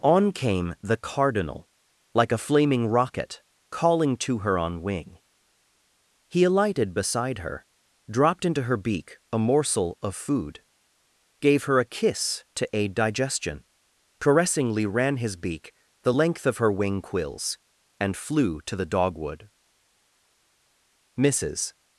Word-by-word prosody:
On 195 +4 +6
came 95 - -1
the 110 +2 0
Cardinal 110 - -1 0.5
like 115 +1 +4
a 115 - +1
flaming 145 -5 +3
rocket, 120 +3 0 0.3
calling 165 -6 +2
to 125 -1 -2
her 95 -2 +1
on 85 0 -3
wing. 95 -4 -6 1.1
He 175 +1 +3
alighted 190 - +3
beside 120 +7 -1
her, - - -9 0.4
dropped 150 - +3
into 165 -6 0
her 125 +1 +1
beak 100 -7 -5
a 115 - 0
morsel 120 - +2
of 105 -2 -5
food, 90 - -4 0.8
gave 145 0 +4
her 135 -2 +4
a 125 - +2
kiss - - -1
to - - -1
aid 105 -2 -1
digestion, 115 +5 -1 0.6
caressingly 140 -8 +3
ran 125 +7 +1
his 115 -6 -4
beak 85 -3 -8 0.3
the 125 - +3
length 155 +1 +1
of 130 - +1
her 110 -3 +4
wing 100 -1 -1
quills, - - -4 0.4
and 100 -2 -1
flew 140 - 0
to - - -7
the - - -3
dogwood. 90 +3 -2 1.7
Missus. 140 +1 +1
120 Hz, 130 wpm, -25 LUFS, 100-145 Hz, 1.7 s, On